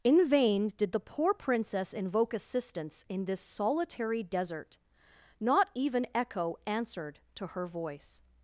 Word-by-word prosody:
In 320 +9 +7
vain 215 -7 +4
did 210 -3 0
the 220 - +2
poor 315 - +1
princess 225 - 0
invoke 220 +3 0
assistance 215 -8 -1
in 190 0 -4
this 190 -1 +1
solitary 225 - 0
desert; 180 -4 -5 0.6
not 360 - +5
even 250 -1 0
echo 190 -8 -1
answered 210 -9 -4
to 190 - -8
her 180 +1 -6
voice. 160 - -7
215 Hz, 135 wpm, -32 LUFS, 180-245 Hz, 0.6 s, In